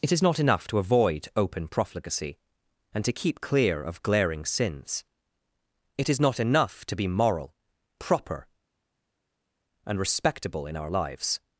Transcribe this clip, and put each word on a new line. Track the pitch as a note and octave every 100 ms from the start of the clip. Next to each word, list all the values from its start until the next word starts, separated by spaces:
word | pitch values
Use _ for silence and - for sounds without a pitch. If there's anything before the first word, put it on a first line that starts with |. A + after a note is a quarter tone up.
It | -
is | E3+
not | F3+ D#3
enough | C#3+ F#2+ -
to | G#2+
avoid | F#2+ B2 G#2 D2+ -
open | - G2 F#2 D#2+
profligacy, | - G#2 - E2+ - D2+ - _ _ _ _ _
and | G#2+
to | A#2
keep | - F3 -
clear | - C#3 A2 D2+
of | D2+ F2
glaring | - G#2 F2+ D#2
sins. | D2 - A2 C#2+ - - _ _ _ _ _ _ _ _ _ -
It | C#3
is | C3+
not | C#3+ B2
enough | A#2 D3 B2+ -
to | -
be | - F#2+
moral, | F#2 A2+ E2+ C2+ _ _ _ _ _
proper, | - E3 - D2+ - _ _ _ _ _ _ _ _ _ _ _ _ _
and | - G2
respectable | F#2+ - D#3 - F2+ D#2 C#2+
in | D#2
our | D2+
lives. | F#2+ D2 C2 - - _